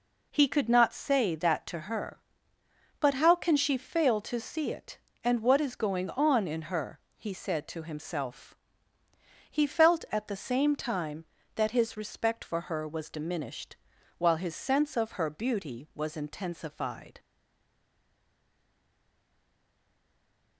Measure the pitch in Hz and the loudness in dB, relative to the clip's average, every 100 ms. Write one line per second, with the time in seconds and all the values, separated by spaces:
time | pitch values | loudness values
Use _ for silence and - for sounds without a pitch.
0 | _ _ _ - 277 302 220 240 226 - | _ _ _ 2 4 4 4 4 4 0
1 | - 277 208 160 170 156 - 165 160 220 | 0 2 2 2 2 0 -2 -10 -6 -6
2 | 139 - _ _ _ _ _ _ _ _ | -6 -10 _ _ _ _ _ _ _ _
3 | 285 262 320 349 - 294 - 262 - 339 | 2 6 4 6 4 2 2 -2 -2 2
4 | 302 214 - 240 - - 285 139 - - | 4 2 -2 -6 -4 -4 -4 -4 -10 -18
5 | _ _ 247 240 226 277 285 - 208 185 | _ _ -2 0 4 4 2 -2 -2 0
6 | 185 - 302 254 185 160 160 180 127 - | -2 0 2 4 2 -4 -2 -4 -4 -10
7 | _ _ 214 185 - 160 - 170 160 151 | _ _ -8 -6 -4 -4 -4 -10 -8 -8
8 | - 156 131 - - _ _ _ _ _ | -6 -4 -4 -8 -20 _ _ _ _ _
9 | _ _ _ - _ - 285 - 320 339 | _ _ _ -20 _ -2 -2 6 6 6
10 | - 214 - 196 - 254 294 285 - 196 | -2 -4 -4 -8 -2 2 2 0 -2 -2
11 | 156 151 - _ _ - 214 240 226 214 | -4 -6 -12 _ _ -2 0 2 0 -4
12 | 214 - - - - 170 165 156 156 160 | -12 -2 -2 -2 -6 -6 -2 -4 -4 -6
13 | 156 156 156 175 120 - - - _ _ | -6 -6 -4 -4 -4 -8 -14 -18 _ _
14 | _ _ 170 160 180 160 - 277 294 233 | _ _ 2 2 -2 -6 0 2 2 0
15 | 220 - 156 156 240 226 151 120 147 - | -2 -2 -4 -2 -2 -2 -4 -10 -12 -6
16 | 151 156 147 - 185 170 156 - 131 113 | -4 -4 -8 -6 -6 -6 -10 -6 -6 -6
17 | 110 - _ _ _ _ _ _ _ _ | -16 -20 _ _ _ _ _ _ _ _
18 | _ _ _ _ _ _ _ _ _ _ | _ _ _ _ _ _ _ _ _ _
19 | _ _ _ _ _ _ _ _ _ _ | _ _ _ _ _ _ _ _ _ _
20 | _ _ _ _ _ | _ _ _ _ _